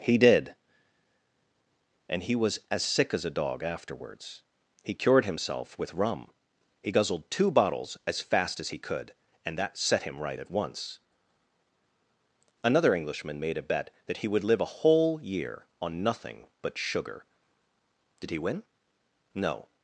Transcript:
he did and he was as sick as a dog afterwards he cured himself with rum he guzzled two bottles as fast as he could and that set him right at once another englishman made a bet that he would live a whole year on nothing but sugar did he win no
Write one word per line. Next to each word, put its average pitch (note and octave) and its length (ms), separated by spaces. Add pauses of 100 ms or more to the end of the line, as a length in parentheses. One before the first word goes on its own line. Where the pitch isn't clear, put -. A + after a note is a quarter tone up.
he A#2+ 160
did G#2+ 380 (1500)
and F2+ 140
he A#2+ 120
was A2 240 (120)
as G2+ 120
sick - 300
as E2+ 100
a E2 60
dog C#2+ 320
afterwards C2 800 (420)
he G2+ 120
cured B2+ 300
himself C#2+ 520
with E2 160
rum E2+ 380 (500)
he G#2 100
guzzled G2 400
two G3 220
bottles F2+ 460 (100)
as - 140
fast F2+ 400
as D#2 80
he D2+ 100
could B1+ 340 (320)
and D#2+ 140
that G2 180
set - 260
him C#2+ 180
right C#2+ 180
at - 140
once F2 500 (1600)
another C3+ 300
englishman D2 440
made D#2 180
a D2+ 60
bet D2+ 280 (160)
that - 120
he A2 100
would G#2 160
live G#2+ 160
a - 160
whole D#3+ 440
year E2+ 460 (140)
on E2+ 220
nothing A1+ 460 (120)
but - 160
sugar - 480 (920)
did E2+ 120
he E2 80
win A#2 260 (680)
no E2 360 (140)